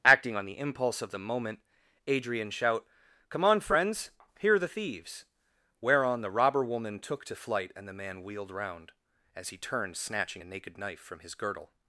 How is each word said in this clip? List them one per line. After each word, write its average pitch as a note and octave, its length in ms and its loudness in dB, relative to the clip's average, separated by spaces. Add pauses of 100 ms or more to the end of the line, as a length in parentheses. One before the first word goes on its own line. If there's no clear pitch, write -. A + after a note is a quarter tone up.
Acting B2+ 320 8
on G2+ 100 -2
the G2 120 -10
impulse B2+ 440 -2
of G#2+ 100 -8
the G2+ 80 -6
moment, A2 400 -4 (480)
Adrian A#2+ 420 -2
shout, A2+ 380 0 (420)
"Come D#3 140 -2
on, G#3 160 6
friends, F#3 520 0 (280)
here G#3 160 6
are G3 40 4
the F3+ 80 0
thieves," D3 580 -8 (540)
whereon B2 420 4
the G2+ 100 -4
robber C3+ 320 4
woman A2+ 360 -4
took - 260 -8
to - 100 -8
flight G2 400 -2
and G2 120 -12
the F#2+ 60 -12
man F#2+ 300 -10
wheeled G2+ 280 -8
round, F#2 400 -8 (440)
as F2+ 140 -10
he F#2+ 80 -12
turned G#2+ 400 -4
snatching G2+ 440 -4
a E2+ 60 -14
naked F#2 320 -12
knife G2 220 -8
from E2+ 200 -14
his E2+ 160 -14
girdle. F2+ 360 -6 (160)